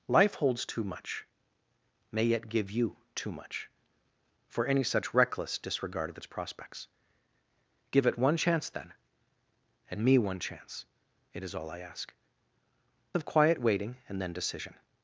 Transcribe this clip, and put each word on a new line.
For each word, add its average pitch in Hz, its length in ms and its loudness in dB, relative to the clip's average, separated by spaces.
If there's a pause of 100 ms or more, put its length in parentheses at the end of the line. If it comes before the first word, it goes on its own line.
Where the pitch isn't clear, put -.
Life 170 280 6
holds 127 300 2
too - 180 -2
much, - 420 -6 (840)
may 110 120 0
yet 117 260 2
give 107 200 0
you 107 280 0 (180)
too - 160 -4
much, - 380 -10 (800)
for 120 160 0
any 135 180 2
such - 300 -2
reckless 123 440 2
disregard 90 520 -4
of 82 80 -14
its - 80 -14
prospects. - 640 -10 (1040)
Give 131 140 4
it 120 120 4
one 139 200 4
chance, 165 320 0
then, 87 240 -12 (960)
and 107 140 -2
me 131 140 6
one 95 220 0
chance - 460 -12 (480)
it 87 100 -10
is 92 120 -10
all 80 140 -6
I 85 100 -10
ask. - 340 -12 (1000)
Of 160 100 -2
quiet 156 360 4
waiting 110 360 2 (120)
and 98 120 -2
then 87 120 -2
decision.' - 420 -8 (280)